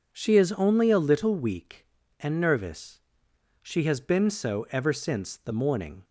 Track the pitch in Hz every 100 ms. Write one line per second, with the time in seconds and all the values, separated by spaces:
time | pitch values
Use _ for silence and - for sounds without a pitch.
0 | _ - - 214 180 196 196 220 226 208
1 | 147 147 220 196 117 90 _ - _ _
2 | _ _ 143 160 170 135 92 76 - -
3 | _ _ _ _ _ _ - 175 156 135
4 | - 180 208 202 123 104 - 131 143 143
5 | - 113 92 - - 113 139 123 80 87
6 | _